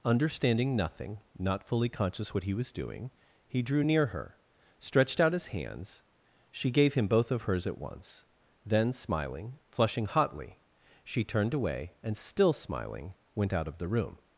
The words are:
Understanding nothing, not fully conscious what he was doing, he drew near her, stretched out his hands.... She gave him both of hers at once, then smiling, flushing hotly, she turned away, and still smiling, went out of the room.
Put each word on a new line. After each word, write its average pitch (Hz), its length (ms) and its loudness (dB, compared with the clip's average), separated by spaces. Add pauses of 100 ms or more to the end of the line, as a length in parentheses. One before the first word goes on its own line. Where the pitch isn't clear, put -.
Understanding 123 720 2
nothing, 92 460 -2 (160)
not 95 300 -2
fully 120 220 2
conscious 104 440 -2
what 95 100 -2
he 98 100 -2
was 120 180 -4
doing, 65 400 -8 (360)
he 127 140 -2
drew 139 220 0
near 151 260 4
her, 78 320 -8 (400)
stretched - 400 4
out 165 140 6
his 175 140 -4
hands.... 69 560 -8 (480)
She - 200 -2
gave 143 240 4
him 110 120 4
both 113 240 4
of 120 120 0
hers 92 240 0
at 92 100 -4
once, - 480 -12 (400)
then 110 280 4
smiling, 80 760 -4
flushing 113 380 0
hotly, 76 560 -2 (420)
she - 200 -2
turned 110 300 0
away, 85 500 -2
and 110 140 -2
still 190 360 2
smiling, 60 640 -6 (200)
went 98 180 0
out 82 140 0
of 76 120 -10
the 87 80 -4
room. 104 320 -2 (200)